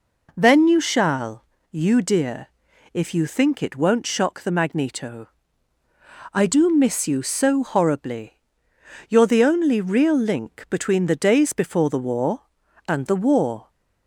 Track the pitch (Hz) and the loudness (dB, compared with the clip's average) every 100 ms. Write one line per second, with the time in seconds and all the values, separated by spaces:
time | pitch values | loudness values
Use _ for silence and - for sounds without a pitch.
0 | _ _ _ - 220 285 330 339 - 254 | _ _ _ 2 4 6 4 2 0 0
1 | 180 135 113 110 _ _ _ 165 175 240 | 0 -2 -6 -12 _ _ _ -4 0 0
2 | 185 196 131 117 120 _ _ _ _ 170 | 2 -2 -2 -8 -16 _ _ _ _ -6
3 | 165 175 156 - 285 277 117 131 165 233 | -4 -4 -4 0 0 0 -6 -2 -2 0
4 | - - 190 - 202 175 160 165 131 - | -4 -4 -4 -4 -4 -2 -2 -4 -6 -8
5 | 127 117 110 _ _ _ _ _ _ _ | -14 -16 -20 _ _ _ _ _ _ _
6 | _ - - 196 202 277 339 320 254 - | _ -20 -8 -2 2 4 4 4 2 0
7 | - 135 131 - 269 277 247 202 165 143 | -4 -4 -4 -2 0 0 0 0 2 0
8 | 127 117 107 _ _ _ _ _ - - | -6 -12 -14 _ _ _ _ _ -20 -20
9 | - 226 233 226 254 339 320 226 185 214 | 0 2 4 4 4 2 0 0 0 0
10 | 311 294 220 151 110 - - 185 - 190 | 2 2 0 -4 -6 -16 -8 -6 -2 0
11 | 175 160 196 254 302 - 175 180 151 135 | 0 0 2 2 2 -2 -4 0 0 -2
12 | 123 120 131 233 _ _ _ _ - 151 | -4 -2 -4 -4 _ _ _ _ -6 -4
13 | 131 190 233 277 131 113 _ _ _ _ | -2 -2 2 2 0 -6 _ _ _ _